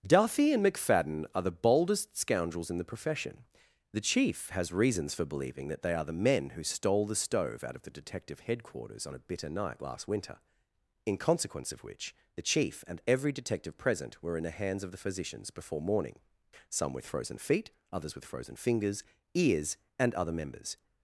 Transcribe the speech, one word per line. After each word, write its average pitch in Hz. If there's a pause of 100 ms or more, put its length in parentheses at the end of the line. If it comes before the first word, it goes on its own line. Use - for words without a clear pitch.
Duffy 226
and 220
McFadden 78 (100)
are 92
the 90
boldest 160
scoundrels 85
in 87
the 87
profession; - (460)
the 107
chief -
has 90
reasons 95
for 85
believing 69
that 78
they 87
are 80
the 82
men 104
who 82
stole 101
the 107
stove 73
out 62
of -
the -
detective -
headquarters 58
on 67
a 64
bitter 80
night 82
last 65
winter - (640)
in 101
consequence -
of -
which - (200)
the 85
chief -
and 87
every 131
detective 110
present 82
were 85
in 80
the 82
hands 98
of 90
the 95
physicians 87
before -
morning, 90 (500)
some 69
with 64
frozen -
feet, - (220)
others 76
with 67
frozen -
fingers, 104 (300)
ears, 95 (220)
and 123
other 82
members. 78 (260)